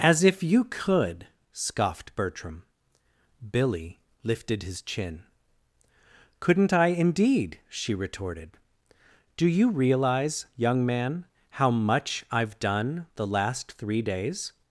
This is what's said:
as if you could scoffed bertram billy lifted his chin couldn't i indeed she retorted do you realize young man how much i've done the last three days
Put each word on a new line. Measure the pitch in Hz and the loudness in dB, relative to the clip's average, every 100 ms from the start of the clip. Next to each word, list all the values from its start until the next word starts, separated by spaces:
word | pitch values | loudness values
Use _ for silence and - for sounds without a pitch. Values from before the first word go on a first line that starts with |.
as | 160 160 | 6 6
if | 190 185 | 4 2
you | 160 226 | 2 2
could | - - - 185 98 85 - _ _ | 0 -4 0 0 0 -6 -16 _ _
scoffed | - - - 101 82 - | -10 -8 -2 -2 -2 -12
bertram | - 95 - 87 80 _ _ _ _ _ _ _ _ 110 | -6 -6 -6 -14 -14 _ _ _ _ _ _ _ _ -6
billy | 120 131 87 82 - _ _ | -2 0 -2 -8 -18 _ _
lifted | 110 113 - 107 | -4 -4 -4 -6
his | 87 90 | -6 -10
chin | - - 92 80 - _ _ _ _ _ _ _ _ - _ _ | -8 -6 -6 -8 -18 _ _ _ _ _ _ _ _ -20 _ _
couldn't | - 175 196 | 2 4 4
i | 180 170 | 4 4
indeed | 175 170 165 233 254 92 - _ | 4 2 4 2 2 -2 -8 _
she | - - | -8 -4
retorted | 98 95 - 95 82 80 _ _ _ _ _ _ _ _ - | -4 -4 -6 -8 -8 -14 _ _ _ _ _ _ _ _ 0
do | 170 | 2
you | 170 247 | 4 2
realize | 170 131 131 135 127 147 151 - | 4 4 4 2 0 -2 -6 -12
young | - 117 127 123 | 0 2 2 0
man | 123 123 165 - _ _ | 0 -2 -6 -12 _ _
how | - 135 | 0 2
much | 117 107 127 - - - | 2 2 0 -2 -10 -4
i've | 117 113 - | -2 -2 -2
done | 104 101 120 170 165 | -2 -2 -4 -6 -12
the | - 101 | -8 -2
last | 101 101 123 - | 0 0 -4 -12
three | - 107 110 | -10 -4 -2
days | 107 92 110 196 - _ _ | -2 -4 -4 -6 -12 _ _